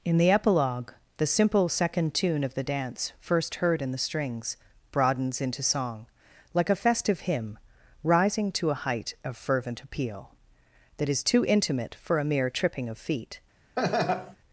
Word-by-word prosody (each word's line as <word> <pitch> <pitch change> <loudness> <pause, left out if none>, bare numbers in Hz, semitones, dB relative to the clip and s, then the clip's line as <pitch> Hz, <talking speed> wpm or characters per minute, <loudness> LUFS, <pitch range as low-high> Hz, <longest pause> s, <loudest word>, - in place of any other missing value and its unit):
In 170 -1 +2
the 175 +2 +7
epilogue 150 - +3 0.3
"the 155 - +1
simple 205 +3 +4
second 170 -3 0
tune 160 -6 +2
of 135 -1 -4
the 135 - -2
dance 135 -3 -3
first 170 -2 0
heard 170 -4 +1
in 130 - -3
the 130 - -5
strings 125 -5 -3 0.3
broadens 130 -1 +1
into 135 0 -3
song, 125 -4 0 0.5
like 175 +3 +3
a - - +5
festive 210 -2 +2
hymn, 115 - -3 0.4
rising 195 +5 +3
to 160 -4 +1
a 145 - -4
height 120 -5 -3
of 125 - -7
fervent 125 -2 -2
appeal, 125 -8 -7 0.7
that 150 - -1
is 140 -3 +1
too 245 0 +4
intimate 150 - +1
for 170 - +1
a 150 - 0
mere 140 -4 +1
tripping 130 -3 -2
of 110 - -9
feet... 140 -6 -6
145 Hz, 160 wpm, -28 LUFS, 130-175 Hz, 0.7 s, the